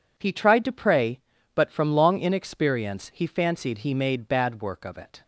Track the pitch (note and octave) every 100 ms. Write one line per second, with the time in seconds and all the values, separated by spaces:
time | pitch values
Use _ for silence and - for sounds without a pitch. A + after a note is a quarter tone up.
0 | _ _ G3+ - G#3+ A#3 A#3 B3+ G#3 D#3
1 | A#2 B2+ _ _ _ - D3 - D3+ D3+
2 | E3 G3 F3+ F#3+ - - D3 B2 G#2 G2
3 | - - E3 - E3+ E3+ C3+ G#2 C#3+ C3+
4 | C3+ C3 A2 C3 B2 A2+ G#2 F#2 F#2+ F2
5 | - -